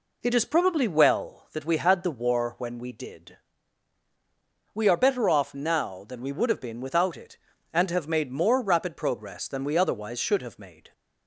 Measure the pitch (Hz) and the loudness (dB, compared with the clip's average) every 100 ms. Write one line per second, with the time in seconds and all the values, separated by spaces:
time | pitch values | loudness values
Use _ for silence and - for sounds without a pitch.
0 | _ _ 240 233 - 320 359 320 233 156 | _ _ 0 0 2 2 2 0 0 6
1 | 139 110 85 - _ 156 139 156 170 185 | 6 6 -2 -12 _ -8 -2 0 2 2
2 | 175 120 120 120 120 117 120 120 123 110 | 0 0 0 2 0 -4 -8 -6 -10 -10
3 | 120 85 90 - _ _ _ _ _ _ | -12 -12 -20 -20 _ _ _ _ _ _
4 | _ _ _ _ _ _ _ 214 220 240 | _ _ _ _ _ _ _ 0 2 4
5 | 262 254 208 151 139 139 151 165 110 95 | 2 2 2 2 2 -4 -2 0 -2 -8
6 | 107 120 131 143 226 165 120 113 131 170 | -12 -8 -6 -2 0 0 -4 -6 -2 0
7 | 185 123 - - _ _ _ 160 180 175 | 0 -4 -18 -20 _ _ _ -2 0 -2
8 | 151 160 139 135 190 254 202 170 175 - | 0 -2 -2 0 2 2 2 0 0 -4
9 | 147 113 104 90 - 135 139 160 180 110 | -2 -2 -8 -12 -8 -6 -2 0 0 -2
10 | 104 120 - 202 123 - 95 80 - _ | -6 -6 -2 -2 -2 -12 -18 -18 -20 _
11 | _ _ | _ _